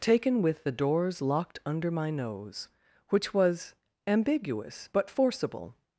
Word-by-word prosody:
taken 235 Hz, +1 st, +4 dB
with 160 Hz, -3 st, +1 dB
the 140 Hz, -, 0 dB
doors 155 Hz, +7 st, 0 dB
locked 145 Hz, +5 st, -1 dB
under 160 Hz, +4 st, -1 dB
my 160 Hz, -2 st, -1 dB
nose." 110 Hz, -9 st, -6 dB, 0.4 s
Which 200 Hz, 0 st, +2 dB
was 180 Hz, -3 st, +2 dB, 0.3 s
ambiguous, 205 Hz, -, 0 dB
but 200 Hz, -, +1 dB
forcible. 260 Hz, -2 st, -1 dB
170 Hz, 130 wpm, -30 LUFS, 145-205 Hz, 0.4 s, taken